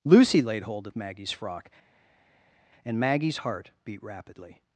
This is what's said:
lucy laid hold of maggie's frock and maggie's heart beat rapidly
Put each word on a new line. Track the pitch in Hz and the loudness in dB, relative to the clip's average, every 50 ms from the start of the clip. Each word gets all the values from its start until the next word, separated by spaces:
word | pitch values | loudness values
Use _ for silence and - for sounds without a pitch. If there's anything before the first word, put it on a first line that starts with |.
| _ | _
lucy | 143 175 233 262 - - 170 | 8 8 10 10 8 4 2
laid | 123 113 110 107 92 | 2 2 -4 -6 -6
hold | - 107 104 98 | -8 -10 -10 -10
of | 104 - | -10 -10
maggie's | 113 104 98 95 98 98 - | -8 -8 -8 -10 -12 -12 -12
frock | - - 110 98 87 85 - - - - _ _ _ _ _ _ _ _ _ _ _ _ _ _ _ _ _ _ - - _ | -10 -10 -10 -10 -10 -10 -14 -20 -20 -20 _ _ _ _ _ _ _ _ _ _ _ _ _ _ _ _ _ _ -20 -16 _
and | 117 113 113 | -6 -2 -2
maggie's | 127 131 143 147 151 160 147 | 0 0 0 0 -2 -4 -4
heart | - - 127 104 90 - - _ _ | -4 -6 -8 -8 -8 -12 -18 _ _
beat | _ 123 104 98 | _ -16 -16 -14
rapidly | - 107 101 92 - - - - 90 87 90 _ _ _ _ | -14 -16 -16 -16 -18 -20 -20 -20 -20 -20 -20 _ _ _ _